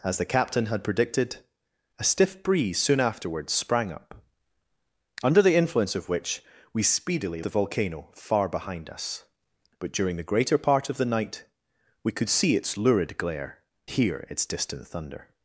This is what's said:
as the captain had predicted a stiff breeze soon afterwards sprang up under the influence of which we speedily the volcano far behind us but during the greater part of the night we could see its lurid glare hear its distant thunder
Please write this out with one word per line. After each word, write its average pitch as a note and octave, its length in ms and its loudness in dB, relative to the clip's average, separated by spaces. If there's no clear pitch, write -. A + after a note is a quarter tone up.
as F#2+ 140 -2
the - 80 0
captain B2+ 420 0
had G#2 160 -2
predicted A#2+ 540 0
a A2+ 40 -6
stiff - 380 2
breeze C#3 380 0
soon C3+ 200 2
afterwards F2 540 -2
sprang A#2 380 0
up - 320 -14
under E3 220 6
the F#3 120 6
influence E3 380 4
of - 160 -4
which - 340 -2
we A2 80 0
speedily G2+ 640 0
the G2 60 -2
volcano F#2+ 600 -2
far G2+ 380 0
behind E2 400 -6
us - 340 -10
but - 140 -6
during F#2 240 0
the E2+ 100 -8
greater B2+ 300 2
part C#3 320 2
of C3 80 -6
the B2+ 80 0
night A2 400 -4
we A2+ 80 0
could A2 160 -2
see E3 260 2
its - 220 0
lurid G#2 400 2
glare D2+ 440 -6
hear G2 400 0
its - 160 -4
distant - 420 -8
thunder D#2 400 -10